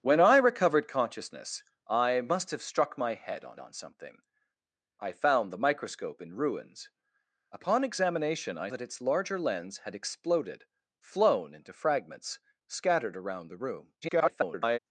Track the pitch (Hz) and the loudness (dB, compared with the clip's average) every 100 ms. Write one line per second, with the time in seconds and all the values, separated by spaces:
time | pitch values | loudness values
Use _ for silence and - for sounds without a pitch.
0 | 123 156 185 277 247 233 180 151 147 139 | 6 8 8 8 6 4 4 4 2 0
1 | 113 - - 65 - - _ _ - 113 | 0 -2 -12 -12 -12 -12 _ _ -2 2
2 | 123 127 123 180 - 147 - - 147 - | 4 2 0 -2 -2 -8 -4 0 0 0
3 | 120 107 - 78 - - 62 - - _ | -4 -4 -8 -10 -10 -16 -16 -16 -16 _
4 | 69 - _ _ _ _ _ _ _ _ | -18 -18 _ _ _ _ _ _ _ _
5 | 101 - 147 131 101 92 139 147 107 - | -10 0 4 4 2 0 0 0 -6 -8
6 | 85 - 85 95 147 90 50 - - _ | -10 -10 -12 -4 -2 -2 -8 -20 -20 _
7 | _ _ _ _ _ - - 233 269 190 | _ _ _ _ _ -10 0 0 0 0
8 | 185 170 151 160 - 82 95 127 123 - | 0 0 -2 -2 -6 -6 -8 -8 -10 -4
9 | 123 156 185 190 151 92 90 - - 104 | 0 0 -2 -4 -2 -2 -6 -12 -12 -10
10 | - - 165 170 101 65 - _ _ _ | -10 -8 0 0 0 -12 -18 _ _ _
11 | - 185 214 113 78 76 - - 160 143 | -12 2 4 4 -2 -16 -20 -4 0 0
12 | 78 131 - - _ _ _ - 185 170 | -4 -16 -14 -14 _ _ _ -4 0 2
13 | 113 90 95 92 82 90 127 87 - _ | 0 -6 -8 -8 -10 -10 -8 -8 -14 _
14 | 160 165 156 - - 113 117 120 _ | -2 2 2 2 -2 0 0 0 _